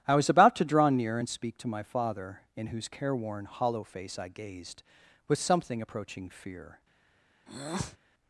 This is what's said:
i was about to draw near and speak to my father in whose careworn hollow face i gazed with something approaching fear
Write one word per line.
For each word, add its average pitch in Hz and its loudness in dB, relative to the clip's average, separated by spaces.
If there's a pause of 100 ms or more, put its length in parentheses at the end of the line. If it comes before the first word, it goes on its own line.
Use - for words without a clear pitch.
i 139 4
was 147 4
about 180 10
to 190 0
draw 151 6
near 117 2
and 120 -2
speak - -10
to - -8
my 107 -6
father 101 -6 (140)
in 110 -8
whose 110 -8
careworn 110 -6
hollow 117 -4
face 95 -12
i 90 -10
gazed 92 -14 (460)
with 147 2
something 143 -2
approaching 101 -10
fear 85 -16 (1500)